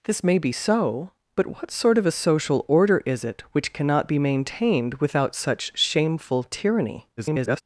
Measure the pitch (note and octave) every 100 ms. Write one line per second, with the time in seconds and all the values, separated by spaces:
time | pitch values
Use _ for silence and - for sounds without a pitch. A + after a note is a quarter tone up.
0 | - G#3+ F3+ F#3 C#3+ A#2+ - A3+ D3+ A#2
1 | F#3 _ _ - F#3 - - - A#3+ A3+
2 | F3+ - F3 D#3 - C3+ - D#3 G3+ F3+
3 | - B2+ A#2 - - D3 - - D3 D3
4 | - D3 C#3+ C3+ C#3 - A#3+ D#3+ A#2+ B2+
5 | D3 D3+ C#3 - - A#2+ - - - D#3
6 | D#3 D#3+ - B2+ B2 - G#3 A3 A#2 -
7 | _ - A2+ D3+ A#2 -